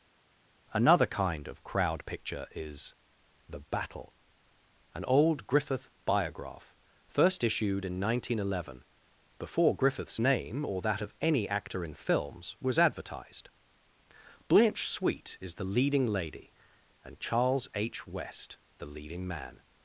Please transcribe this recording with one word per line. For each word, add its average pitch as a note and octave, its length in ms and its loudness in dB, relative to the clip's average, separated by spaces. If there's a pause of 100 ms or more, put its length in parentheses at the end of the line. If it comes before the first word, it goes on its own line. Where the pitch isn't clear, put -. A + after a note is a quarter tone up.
(720)
Another C3+ 320 6
kind E2+ 420 0
of - 160 -12
Crowd E2 400 0
Picture - 500 -8
is D#2 400 -8 (540)
The - 140 -10
Battle, - 500 -6 (840)
an E2+ 120 -6
old D3 420 2
Griffith C#3 420 0 (140)
Biograph, D#2 720 -2 (320)
first F3+ 340 2
issued G2 440 0
in F2+ 140 -2
nineteen A#2 380 0
eleven, F2+ 460 -2 (540)
before C3+ 360 2
Griffith's A#2+ 460 0
name A#2 480 0
or F#2+ 160 -2
that G2 200 0
of G#2 200 -8
any C#3 260 2
actor G#2 360 -4
in D#2 100 -6
films F2 680 -4
was B2+ 200 2
advertised. - 680 -2 (1000)
Blanche G#3+ 400 6
Sweet - 520 -2
is F#2 140 -6
the G2 100 -6
leading C3 440 4
lady, E2+ 440 -2 (520)
and C2+ 160 -14
Charles B2+ 560 0
H. G#2+ 320 -4
West - 500 -8 (220)
the D2 60 -8
leading D2+ 420 -8
man. C#2 320 -8 (240)